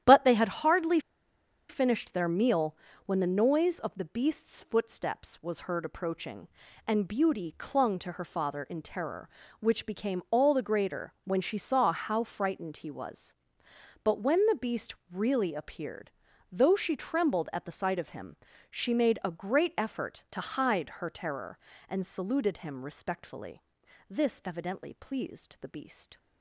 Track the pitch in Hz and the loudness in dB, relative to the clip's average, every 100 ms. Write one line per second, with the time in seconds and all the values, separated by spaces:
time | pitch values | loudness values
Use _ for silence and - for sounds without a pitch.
0 | - 269 254 226 220 - 311 359 320 339 | 12 10 10 6 2 2 4 4 4 0
1 | - _ _ _ _ _ - - 254 226 | 0 _ _ _ _ _ -16 0 2 2
2 | - 180 170 175 247 175 156 _ - - | -2 -2 0 2 2 2 0 _ -20 -16
3 | - 190 180 190 233 294 349 330 214 - | -2 0 2 4 4 4 2 0 -8 -6
4 | 175 233 277 - - - - 226 - - | -6 -2 -2 -2 -14 -16 0 0 0 -6
5 | 160 - - - 165 160 - 170 160 - | -4 -4 -10 -10 -8 -8 -4 -4 -4 -6
6 | 170 165 143 101 - _ - - - 214 | -6 -6 -8 -12 -16 _ -20 -12 0 0
7 | 180 214 330 214 170 - - 277 240 180 | 0 2 2 2 -6 -10 -2 2 2 0
8 | 180 170 170 175 147 143 139 170 - 196 | -6 -8 -6 -2 -2 -4 -8 -8 -8 -6
9 | 156 90 - - - - 220 226 - 202 | -6 -8 -12 -20 -20 -2 0 0 -4 -6
10 | 208 185 - 233 285 269 214 214 196 135 | -4 -4 0 4 6 4 2 0 0 -4
11 | - _ - 190 - 208 - 262 208 - | -10 _ -2 -2 0 -6 0 2 2 0
12 | - 220 233 - 196 - 165 147 156 131 | -2 -2 -2 -2 -4 -4 -10 -10 -10 -8
13 | - - - _ _ _ - - - - | -10 -10 -12 _ _ _ -20 -20 -20 -2
14 | 220 202 220 349 427 320 247 240 - - | 0 2 2 4 4 4 0 -2 -4 -14
15 | _ 180 226 269 185 147 - - 143 80 | _ -2 2 2 0 -4 -10 -10 -8 -8
16 | - _ _ _ _ 180 285 392 - 285 | -16 _ _ _ _ 4 4 6 2 -4
17 | - 330 339 185 156 175 175 - 190 185 | -2 0 2 2 -2 -6 -8 -4 -2 -2
18 | 160 135 92 - - - _ - - 240 | -4 -10 -14 -16 -20 -20 _ -6 0 4
19 | 233 226 185 165 196 277 339 - 214 - | 4 2 -2 -6 0 2 2 -2 -4 -4
20 | 117 - _ - - - 254 196 139 - | -8 -8 _ -10 -6 -2 0 0 -2 -8
21 | 170 - 165 135 92 - - - - 190 | -8 -6 -6 -6 -8 -14 -20 -20 -6 -4
22 | 185 - 190 277 214 165 160 135 135 - | -4 -6 -2 0 0 -2 -10 -8 -10 -8
23 | - 175 - 127 95 - _ _ _ - | -6 -8 -10 -12 -12 -14 _ _ _ -20
24 | _ 196 294 - 190 165 175 190 - - | _ 0 0 0 -8 -6 -6 -6 -10 -16
25 | - 269 202 - - - - 156 - - | -8 -6 -6 -10 -16 -14 -12 -12 -12 -12
26 | - - _ _ | -12 -16 _ _